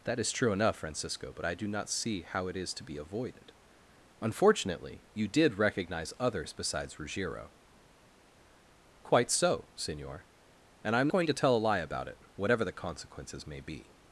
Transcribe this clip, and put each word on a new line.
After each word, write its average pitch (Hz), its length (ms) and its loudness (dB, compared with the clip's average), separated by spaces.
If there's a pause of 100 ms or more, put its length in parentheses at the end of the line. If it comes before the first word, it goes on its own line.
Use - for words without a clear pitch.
"That 120 160 0
is 107 120 0
true 117 200 4
enough, 98 260 4
Francisco, - 540 -8
but 90 140 -8
I 87 100 0
do 104 120 -4
not 104 220 -4
see 104 320 -2
how 92 260 -2
it 90 80 -6
is 92 200 -4
to - 80 -12
be 71 140 -10
avoided. 92 560 -8 (680)
Unfortunately, 110 920 2
you 107 140 0
did 147 280 4
recognize 90 640 0
others 110 340 -2
besides 73 460 -6
Ruggiero." 76 540 -6 (1500)
"Quite 123 280 4
so, 175 440 2
signor, 71 520 -8 (560)
and 110 140 2
I 123 40 6
am 143 80 4
going 170 180 2
to 143 60 2
tell 127 240 4
a - 20 4
lie 107 200 2
about 69 300 -4
it, - 120 -14 (140)
whatever 110 300 2
the 90 80 -2
consequences - 760 -10
may 71 140 -10
be. 69 320 -12 (180)